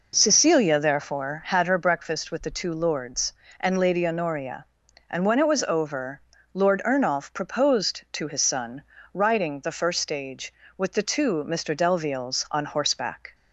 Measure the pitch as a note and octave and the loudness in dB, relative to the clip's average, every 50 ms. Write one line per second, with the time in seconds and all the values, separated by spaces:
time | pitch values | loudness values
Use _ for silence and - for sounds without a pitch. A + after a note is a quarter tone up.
0 | _ _ - - - A3 - - - D4+ F4 C#4 A3 E3 D3+ D3 D3 D3+ C#3 C#3+ | _ _ 0 2 4 6 6 8 8 8 6 6 6 4 4 4 4 2 2 0
1 | - - D3 C#3 C3+ C3+ D3 D#3+ - - F#3+ F3+ F3 F3 F#3+ F3+ D#3+ F3+ E3+ E3 | -2 -6 -6 -6 -6 -6 -8 -10 -6 0 2 2 4 2 0 2 2 0 0 0
2 | - - D#3+ D3+ - - E3 D#3 - D#3 - - - F3 D#3+ D#3+ E3 E3+ D#3 C3+ | -2 -6 -6 -6 -4 -8 -8 -8 -8 -8 -8 -6 -6 -4 -4 0 0 0 0 0
3 | B2 A#2+ B2+ - - - _ _ _ - - _ - F#3 F#3 F#3 F#3 F3+ F3 F3 | -4 -6 -6 -6 -6 -6 _ _ _ -20 -12 _ -2 0 2 2 2 2 2 2
4 | F3 E3+ E3 E3+ F3 E3+ D#3+ D3 C3+ B2+ C3 - - _ _ _ _ _ _ - | 0 -2 -2 -2 -2 -4 -4 -6 -6 -8 -12 -12 -16 _ _ _ _ _ _ -20
5 | _ _ - E3+ F#3 G#3 A3+ C4+ D#4+ D4+ D#4 B3+ - - E3+ D#3+ D#3 C#3+ D3 C3 | _ _ -4 -2 0 2 4 4 4 4 2 0 0 0 0 0 0 -2 -4 -6
6 | B2+ C3 C#3 - _ _ _ _ _ _ _ F#3+ G3 G3 G3 F#3+ - A3+ C4 C#4+ | -6 -8 -12 -14 _ _ _ _ _ _ _ 2 2 2 2 2 2 0 2 2
7 | A#3+ E3 C#3+ C#3 C#3+ - _ - F#3+ - - A3+ C4+ C#4+ C4 G#3+ F3+ - - - | 2 2 0 -2 -4 -8 _ -10 -8 -6 0 2 2 4 4 2 0 -2 -6 -6
8 | _ _ - - D#3+ D3 D3+ C3 - - D3+ C3 A#2+ A#2 A#2+ C#3+ - _ _ - | _ _ -10 -8 -8 -6 -4 -2 0 0 0 -2 -6 -8 -12 -14 -16 _ _ -20
9 | - - _ F3+ G3+ A3 A3+ G#3+ F3+ D3+ C#3+ C#3 - E3 - - F3 E3+ F3 - | -20 -12 _ 0 2 2 2 2 0 -2 -4 -6 -8 -8 -4 -2 -2 -2 0 -2
10 | - - D#3+ C#3+ C3+ C3+ C3 B2+ - - _ _ - - _ - F#3+ F#3 - A3 | -4 -4 -6 -6 -6 -10 -12 -12 -14 -16 _ _ -20 -20 _ -4 -4 -2 -2 -2
11 | G3+ - - - D4+ B3+ F3+ D3+ C#3 - E3 D#3+ - - D#3 C#3+ F3 F3 F#3 E3+ | -2 -2 0 0 2 2 0 0 -2 -2 -4 -4 -4 -4 -2 0 2 2 2 0
12 | D#3 D3+ C#3 C3 B2 B2 B2 - - - - D3+ D3 - - D3+ C#3+ - - - | 0 -4 -4 -4 -6 -4 -6 -6 -6 -2 -4 -4 -4 -2 -4 -2 0 0 -2 -2
13 | B2 A2 - - _ - _ _ _ _ | -4 -8 -8 -10 _ -20 _ _ _ _